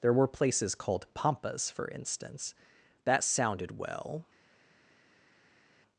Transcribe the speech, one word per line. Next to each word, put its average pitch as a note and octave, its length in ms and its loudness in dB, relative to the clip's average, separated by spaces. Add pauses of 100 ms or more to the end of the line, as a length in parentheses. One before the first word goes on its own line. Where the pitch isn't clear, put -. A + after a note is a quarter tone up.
There A#2+ 120 6
were C3 140 8
places B2 460 0
called - 400 -2
pampas, - 580 -2
for - 200 -6
instance, - 640 -10 (500)
that B2 200 4
sounded G2+ 520 0
well. - 480 -6 (1700)